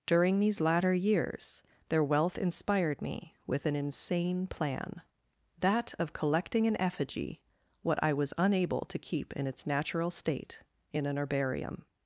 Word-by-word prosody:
During 175 Hz, +3 st, +5 dB
these 210 Hz, 0 st, +3 dB
latter 170 Hz, +3 st, +4 dB
years, 185 Hz, 0 st, 0 dB, 0.3 s
their 160 Hz, -1 st, +4 dB
wealth 150 Hz, +5 st, +2 dB
inspired 180 Hz, -4 st, +1 dB
me 170 Hz, -, -7 dB
with 140 Hz, -, -2 dB
an 150 Hz, -2 st, +2 dB
insane 175 Hz, +6 st, -1 dB
plan: 150 Hz, -7 st, -4 dB, 0.6 s
that 215 Hz, +7 st, +2 dB
of 170 Hz, -3 st, -2 dB
collecting 165 Hz, +9 st, +2 dB
in 220 Hz, -1 st, +2 dB
effigy 145 Hz, -, -2 dB, 0.4 s
what -, -, +1 dB
I 155 Hz, -1 st, +4 dB
was 145 Hz, 0 st, 0 dB
unable 185 Hz, 0 st, +3 dB
to 190 Hz, -2 st, -6 dB
keep 160 Hz, -5 st, -5 dB
in 140 Hz, -1 st, -3 dB
its 135 Hz, -, -6 dB
natural 155 Hz, +4 st, 0 dB
state -, -, -3 dB, 0.3 s
in 150 Hz, -1 st, 0 dB
an 140 Hz, 0 st, -1 dB
herbarium. 140 Hz, -2 st, -2 dB
170 Hz, 150 wpm, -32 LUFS, 145-185 Hz, 0.6 s, During